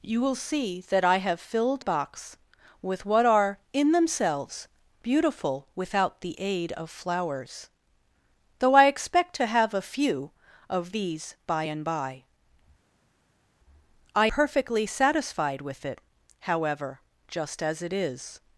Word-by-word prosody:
You 225 +2 -2
will 265 0 +1
see 250 - -3
that 190 -1 +3
I 180 +1 +6
have 185 -3 -1
filled 245 +7 -1
box - - -4 0.5
with 190 +1 -5
what 220 +3 +4
are, 205 -3 +5
in 290 +3 +4
themselves, 335 -2 0 0.3
beautiful 245 - 0
without 185 0 -1
the 175 -3 -8
aid 185 -4 -3
of 160 0 -9
flowers, 175 -8 -5 0.9
though 255 +1 +5
I 275 0 +12
expect 355 +6 +2
to 250 -4 +1
have 225 -1 +3
a 195 -1 -1
few 180 - -2 0.4
of 180 -1 -3
these 180 -6 -5
by 160 -2 -1
and 155 -1 -5
by. 135 -5 -5 1.9
I 215 +1 +6
perfectly 255 -3 +1
satisfied 210 - +1
with 135 -2 -10
it, - - -7 0.4
however, 150 -5 -3 0.3
just 160 -1 -6
as 160 +2 -3
it 175 +1 -6
is. 175 -10 -5
190 Hz, 130 wpm, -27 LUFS, 160-250 Hz, 1.9 s, I